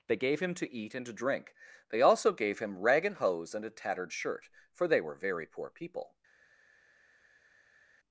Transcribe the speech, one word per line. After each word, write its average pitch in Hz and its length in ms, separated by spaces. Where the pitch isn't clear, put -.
They 117 80
gave 131 240
him 180 160
to - 180
eat 107 220
and 127 100
to 120 80
drink. 113 400
They 113 120
also 208 300
gave 107 280
him 101 200
ragged 151 340
hose 90 400
and 107 100
a 113 60
tattered 92 420
shirt, - 380
for - 160
they 151 140
were 76 140
very 85 300
poor - 240
people. - 480